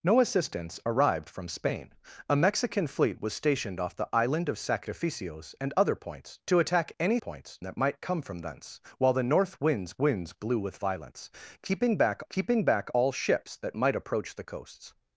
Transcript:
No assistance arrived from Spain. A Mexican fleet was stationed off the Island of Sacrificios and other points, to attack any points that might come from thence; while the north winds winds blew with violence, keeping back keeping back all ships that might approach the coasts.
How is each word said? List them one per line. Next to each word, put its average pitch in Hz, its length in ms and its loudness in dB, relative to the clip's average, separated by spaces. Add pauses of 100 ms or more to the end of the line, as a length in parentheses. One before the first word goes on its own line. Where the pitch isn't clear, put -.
No 208 160 6
assistance 92 640 0
arrived 113 460 2
from 87 180 -10
Spain. - 460 -4 (340)
A 147 80 4
Mexican 180 520 2
fleet 127 340 0
was 107 140 -2
stationed 113 440 0
off 90 160 -4
the - 160 -4
Island 139 380 2
of 117 60 -2
Sacrificios 101 1040 -4
and 139 160 -4
other 175 180 4
points, - 520 -12
to 180 100 4
attack 170 420 0
any 208 200 2
points - 480 -8
that 92 120 -8
might 135 260 0
come 180 200 -4
from 90 200 -8
thence; 78 400 -12 (180)
while 127 160 4
the 127 80 2
north 170 360 2
winds 120 380 0
winds 113 380 0
blew 117 240 -2
with 98 180 -4
violence, 90 540 -6 (320)
keeping 202 340 0
back 113 340 4
keeping 202 340 0
back 110 300 2
all 127 180 4
ships - 460 -2
that - 180 -6
might 127 200 2
approach 107 400 -4
the 98 100 -10
coasts. - 480 -14 (240)